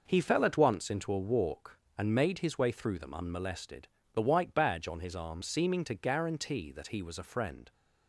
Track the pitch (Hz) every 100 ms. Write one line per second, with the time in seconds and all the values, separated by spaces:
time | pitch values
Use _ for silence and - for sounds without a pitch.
0 | - 185 - 240 190 151 143 98 - 101
1 | - 98 95 120 82 - - - _ -
2 | 104 113 160 190 165 - 123 - 117 90
3 | 67 78 87 87 95 92 - 64 - _
4 | _ - 110 170 180 - 147 82 82 85
5 | 90 90 82 82 - 151 175 180 160 107
6 | 127 143 165 156 - 135 76 67 - 107
7 | 85 85 - 123 101 64 60 _ _ _